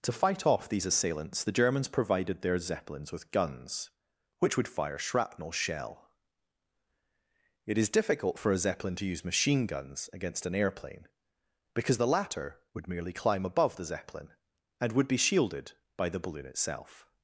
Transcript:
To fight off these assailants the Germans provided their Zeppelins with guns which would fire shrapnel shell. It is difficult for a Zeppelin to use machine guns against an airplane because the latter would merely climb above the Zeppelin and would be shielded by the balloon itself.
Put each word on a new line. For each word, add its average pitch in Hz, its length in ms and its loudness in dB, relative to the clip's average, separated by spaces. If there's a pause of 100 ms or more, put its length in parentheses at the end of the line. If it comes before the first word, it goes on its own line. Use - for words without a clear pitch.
To - 80 2
fight 190 360 2
off 127 200 4
these 95 200 0
assailants 82 580 0
the 107 80 2
Germans 127 380 4
provided 95 520 2
their 90 180 2
Zeppelins 80 520 -6
with - 220 -10
guns 71 580 -2 (480)
which - 180 2
would 117 120 0
fire 73 280 -4
shrapnel - 540 -2
shell. - 600 -6 (1600)
It 107 100 2
is 110 120 4
difficult 180 500 2
for 104 160 2
a 95 60 4
Zeppelin 95 380 0
to 98 100 -4
use 87 180 -4
machine 131 420 2
guns 69 460 -8
against 87 320 -6
an 90 100 -2
airplane 95 520 -2 (680)
because 117 240 2
the 120 120 2
latter 143 500 -2 (160)
would 107 140 -8
merely 87 240 -6
climb 98 320 2
above 143 320 2
the 90 80 -8
Zeppelin - 460 -10 (500)
and 120 100 0
would 135 160 4
be 131 100 0
shielded 101 540 0 (260)
by 90 120 0
the 87 100 -4
balloon 76 280 -6
itself. - 640 -6 (140)